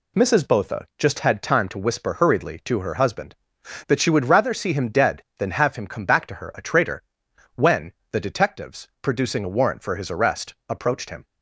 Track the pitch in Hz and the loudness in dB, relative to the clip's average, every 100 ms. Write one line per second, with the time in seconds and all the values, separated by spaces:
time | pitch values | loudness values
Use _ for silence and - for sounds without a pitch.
0 | _ 185 - 214 139 113 95 - - _ | _ 2 4 4 4 2 2 -6 -8 _
1 | 147 - 139 107 - 131 95 98 98 - | 0 2 0 0 2 0 0 -4 -4 -2
2 | 92 85 170 104 82 80 - 113 92 80 | -6 2 2 2 -2 -12 -4 -4 -2 0
3 | 131 - 71 _ _ _ - - - 143 | -2 -2 -16 _ _ _ -18 -18 -2 0
4 | - 156 127 180 233 220 196 143 120 135 | 4 2 6 4 4 -4 -2 -2 0 2
5 | 127 69 _ _ 98 92 147 - 98 - | 2 0 _ _ -6 0 -2 -2 -12 -8
6 | 95 147 - 92 87 - - 160 165 71 | 0 0 0 -14 -14 -14 0 0 0 -6
7 | _ _ _ _ _ - 156 110 80 _ | _ _ _ _ _ 0 2 2 -4 _
8 | _ 110 95 - 202 - 65 - - _ | _ -6 -4 0 0 0 -14 -14 -20 _
9 | - 120 123 123 98 101 123 107 - 90 | -4 -2 -2 -4 -4 0 0 -2 -6 -6
10 | 90 87 110 - - _ - 117 123 131 | -6 0 0 0 -12 _ -10 -4 -4 -4
11 | - 76 _ _ | -8 -14 _ _